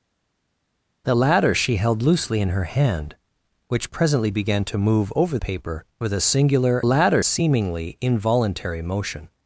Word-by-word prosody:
The 125 -1 +2
latter 140 +10 +4
she 125 - +1
held 115 +3 0
loosely 140 -8 +1
in 95 - -1
her 95 +1 -2
hand, 90 - -2 0.5
which 120 -1 -3
presently 145 -10 +1
began 100 -1 -1
to 105 - -5
move 105 0 +1
over 160 -4 +1
paper 90 -5 -7 0.2
with 110 -3 -3
a 100 - -2
singular 135 -2 +3
latter 145 +10 +4
seemingly 100 - 0
involuntary 110 -8 -1
motion. 95 +4 -6
110 Hz, 140 wpm, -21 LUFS, 95-130 Hz, 0.5 s, latter